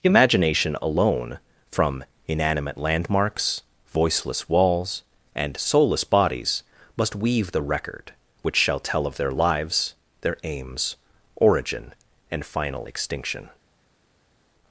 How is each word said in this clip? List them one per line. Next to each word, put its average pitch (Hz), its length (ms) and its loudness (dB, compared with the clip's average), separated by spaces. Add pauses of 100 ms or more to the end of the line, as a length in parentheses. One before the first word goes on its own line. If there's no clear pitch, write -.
Imagination 95 760 4
alone, 78 560 0 (340)
from 69 320 0 (240)
inanimate 78 520 -2
landmarks, 87 840 -2 (320)
voiceless 78 520 0
walls, 90 540 2 (340)
and 73 220 -4
soulless 139 460 2
bodies, 71 580 2 (360)
must 107 180 -2
weave 107 360 0
the 78 120 -2
record - 480 -6 (320)
which 80 140 0
shall 71 220 2
tell 73 280 -2
of 67 100 -6
their 69 160 0
lives, 80 600 0 (260)
their - 220 -2
aims, 65 540 -8 (420)
origin, 69 560 2 (360)
and 80 140 -4
final 67 400 -6
extinction. - 680 -8 (1200)